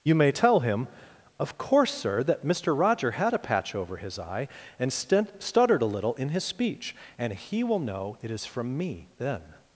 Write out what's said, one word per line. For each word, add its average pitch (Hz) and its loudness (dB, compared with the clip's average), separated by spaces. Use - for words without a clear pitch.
You 160 6
may 147 6
tell 220 6
him, 117 0
of - -4
course - 2
sir, 107 -2
that 156 0
Mister 160 0
Roger 160 2
had 196 0
a 233 -2
patch - -2
over 92 -6
his 95 -10
eye 98 -6
and 131 0
st - 0
stuttered 233 4
a 110 0
little 104 -2
in 131 -4
his 175 -2
speech; - -6
and 117 -4
he 202 -6
will 233 0
know 101 -6
it 113 -8
is 110 -8
from 127 -6
me 139 -8
then. 120 -4